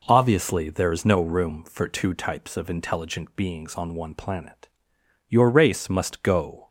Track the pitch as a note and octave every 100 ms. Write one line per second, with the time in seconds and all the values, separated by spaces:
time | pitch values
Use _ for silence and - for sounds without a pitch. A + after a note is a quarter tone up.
0 | - B2 B2+ G2 - F2+ D#2 D2+ F2+ E2
1 | G#2+ G2 E2 F2 E2+ D#2 - - E2+ -
2 | F#2+ F2 - D2+ - - E2 E2+ - E2+
3 | E2 - D#2 - F#2+ E2 D#2 - F2 E2
4 | D#2+ D2+ - F#2 - - - _ _ _
5 | _ _ _ A2+ A#2+ C3+ C#3 F2+ - F#2
6 | - - - F2+ D2 - -